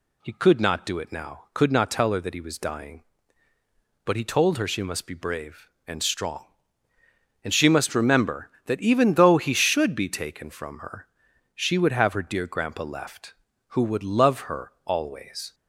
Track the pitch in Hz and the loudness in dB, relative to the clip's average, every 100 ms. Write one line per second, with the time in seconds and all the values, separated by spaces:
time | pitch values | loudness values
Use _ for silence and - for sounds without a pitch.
0 | _ _ - - 185 135 107 87 - 87 | _ _ -14 2 4 6 2 0 -4 -6
1 | 78 85 76 73 _ - 147 131 104 - | -6 -10 -12 -16 _ 0 2 2 0 0
2 | 113 98 90 87 82 - 82 76 73 82 | 0 0 -4 -10 -12 -8 -8 -8 -14 -18
3 | _ _ _ _ _ _ _ _ _ _ | _ _ _ _ _ _ _ _ _ _
4 | - 104 113 147 175 143 98 - 95 87 | -4 -4 0 2 2 2 -4 -4 -4 -6
5 | - 85 90 85 76 - _ _ - 80 | -8 -10 -6 -6 -8 -18 _ _ -14 -6
6 | - - 92 73 - _ _ _ _ _ | -4 -4 -6 -8 -16 _ _ _ _ _
7 | _ _ _ _ 98 - 151 156 - 120 | _ _ _ _ -4 2 4 4 2 0
8 | 117 135 95 71 - _ - 127 220 247 | 4 4 2 -4 -14 _ -6 -2 2 4
9 | 233 165 180 165 - 123 - 285 302 113 | 4 6 6 6 2 0 2 2 0 -2
10 | 92 - 76 - 76 - 73 71 - 95 | -4 -4 -8 -10 -16 -12 -14 -12 -14 -14
11 | - _ _ _ _ - - 180 170 123 | -18 _ _ _ _ -6 -2 2 2 4
12 | 110 101 87 98 90 - 80 76 78 71 | 2 2 -4 -4 -4 -4 -6 -6 -8 -8
13 | - - - _ _ _ _ - 113 107 | -12 -16 -20 _ _ _ _ -2 0 -2
14 | 98 104 135 127 - 71 - _ - 87 | -2 4 4 2 -8 -10 -10 _ -4 -2
15 | 76 67 - - - _ | -2 -10 -14 -14 -16 _